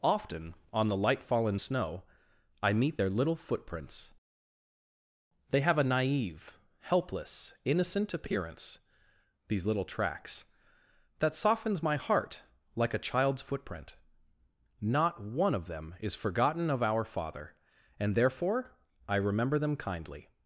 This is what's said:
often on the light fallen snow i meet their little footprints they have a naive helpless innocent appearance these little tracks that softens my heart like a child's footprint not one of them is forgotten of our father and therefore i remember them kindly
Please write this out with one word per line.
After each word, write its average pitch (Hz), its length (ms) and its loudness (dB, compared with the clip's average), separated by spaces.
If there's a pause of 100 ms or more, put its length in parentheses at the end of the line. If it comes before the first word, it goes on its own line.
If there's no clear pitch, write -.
often 85 520 -2 (180)
on 110 140 4
the 101 100 2
light 113 260 2
fallen 110 360 2
snow 92 480 -2 (580)
i 101 100 4
meet 123 280 2
their 95 100 2
little 139 280 2
footprints - 760 -8 (1400)
they 139 120 4
have 160 160 4
a 139 60 4
naive 131 760 0 (220)
helpless - 840 -2
innocent 180 480 2
appearance 90 680 -6 (680)
these 95 160 0
little 104 200 0
tracks - 600 -6 (760)
that 156 160 2
softens 208 480 2
my 151 140 2
heart - 460 0 (320)
like 117 180 2
a 107 60 -2
child's 135 420 0
footprint - 560 -8 (840)
not 139 400 2
one 139 320 2
of 85 120 -2
them 80 320 -8
is 104 160 0
forgotten 143 540 0
of 127 140 0
our 110 220 2
father 80 520 -6 (420)
and 104 160 0
therefore 175 640 0 (320)
i 101 60 0
remember 107 440 2
them 147 180 0
kindly 78 520 -8 (160)